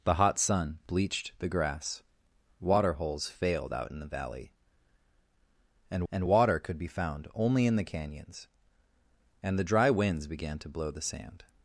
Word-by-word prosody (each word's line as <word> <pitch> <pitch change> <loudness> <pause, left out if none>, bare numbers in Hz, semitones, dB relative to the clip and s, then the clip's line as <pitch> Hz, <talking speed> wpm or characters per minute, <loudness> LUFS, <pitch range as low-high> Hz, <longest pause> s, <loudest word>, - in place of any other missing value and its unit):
The 90 - +4
hot 100 +3 +5
sun 85 -6 +2
bleached 95 +2 -1
the - - -4
grass; 75 0 -2 0.6
water 95 -1 +4
holes 75 -1 -4
failed 90 -1 -2
out - - -5
in 75 - -10
the 75 - -11
valley, 65 -3 -8 1.4
and 90 -2 -2
and 95 -2 -1
water 105 +4 +6
could 90 - -7
be 85 - -6
found 80 -6 -5
only 120 +3 +3
in 115 -1 +4
the 105 - +2
canyons; 75 -3 -10 0.9
and 95 0 -1
the 95 - +2
dry 110 +8 +6
winds 100 - +2
began 75 -1 -7
to 80 - -13
blow 75 +1 -5
the - - -12
sand. - - -7
85 Hz, 165 wpm, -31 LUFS, 75-100 Hz, 1.4 s, water